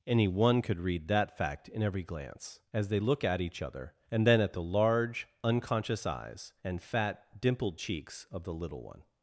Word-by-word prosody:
Any 115 -4 +5
one 115 +6 +5
could 100 - -2
read 85 -3 -2
that 105 -1 +2
fact - - -4
in 110 - -3
every 100 -3 -1
glance, 80 -5 -11
as 105 -2 -1
they 105 -1 +2
look 140 +7 +1
at 90 +1 +2
each 90 0 -5
other, 65 -1 -8 0.2
and 110 -1 +2
then 115 -1 +9
at 100 - 0
the 90 - -4
large, 115 +7 +2 0.2
unconscious 115 -2 0
eyes, 75 -10 -6
and 90 -2 -5
fat, 105 +1 -3
dimpled 125 -8 +1
cheeks - - -7
of 90 -3 -9
the 90 - -5
little 80 -2 -8
one. - - -16
105 Hz, 195 wpm, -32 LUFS, 90-115 Hz, 0.2 s, then